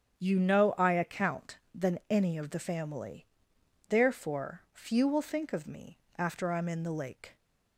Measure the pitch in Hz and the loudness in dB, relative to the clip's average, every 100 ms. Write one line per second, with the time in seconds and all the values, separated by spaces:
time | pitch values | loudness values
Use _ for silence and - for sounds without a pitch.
0 | _ _ 185 190 185 196 208 - 185 175 | _ _ 0 2 4 6 6 6 4 4
1 | 165 - 190 135 - - _ - 185 175 | 0 0 -2 -2 -12 -20 _ -2 -2 -2
2 | _ 208 185 160 147 170 - 165 151 143 | _ 2 2 -2 -6 -8 -6 -6 -6 -8
3 | 104 - _ _ _ _ _ _ _ 214 | -10 -12 _ _ _ _ _ _ _ 4
4 | 262 247 160 143 139 175 _ - - 226 | 4 2 -6 -4 -6 -12 _ -20 -2 2
5 | 277 294 294 311 311 175 147 - - - | 2 0 -2 -6 -4 -6 -6 -14 -16 -20
6 | _ - 175 - 180 170 170 165 165 156 | _ -4 -4 -2 -4 -2 -2 -4 -4 -4
7 | 131 - - _ _ _ _ | -8 -12 -20 _ _ _ _